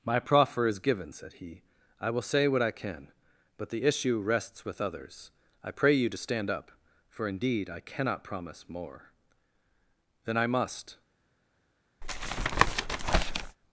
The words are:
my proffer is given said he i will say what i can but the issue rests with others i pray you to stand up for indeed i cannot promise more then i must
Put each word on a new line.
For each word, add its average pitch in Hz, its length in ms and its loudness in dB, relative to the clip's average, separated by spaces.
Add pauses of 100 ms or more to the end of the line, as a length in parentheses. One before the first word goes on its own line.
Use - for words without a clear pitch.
my 120 160 2
proffer 127 480 6
is 104 120 2
given 92 340 0
said - 220 -14
he 85 280 -12 (380)
i 110 100 -2
will 120 120 0
say 143 260 2
what 131 140 4
i 113 100 2
can 80 400 -10 (460)
but 107 100 -6
the 113 160 -4
issue 127 380 2
rests 107 440 -2
with 98 160 -8
others 82 520 -6 (320)
i 95 80 -6
pray 143 200 4
you 131 180 4
to 98 80 -8
stand 107 340 -2
up 87 200 -6 (380)
for 110 180 -4
indeed 101 420 -2
i 85 120 -10
cannot 123 420 -4
promise 87 460 -10
more 82 440 -10 (1120)
then 113 120 0
i 117 80 4
must 120 520 -2 (2750)